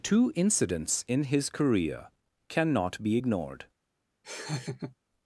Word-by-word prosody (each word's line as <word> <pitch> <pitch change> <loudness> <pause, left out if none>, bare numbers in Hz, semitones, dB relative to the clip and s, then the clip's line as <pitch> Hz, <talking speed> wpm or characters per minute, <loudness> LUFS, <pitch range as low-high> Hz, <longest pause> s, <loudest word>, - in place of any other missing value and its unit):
Two 230 +5 +4
incidents 95 - +2
in 130 +5 0
his 140 0 +1
career 105 - 0 0.4
cannot 135 - 0
be 110 +1 +1
ignored. 100 - -2
125 Hz, 90 wpm, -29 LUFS, 90-150 Hz, 0.4 s, Two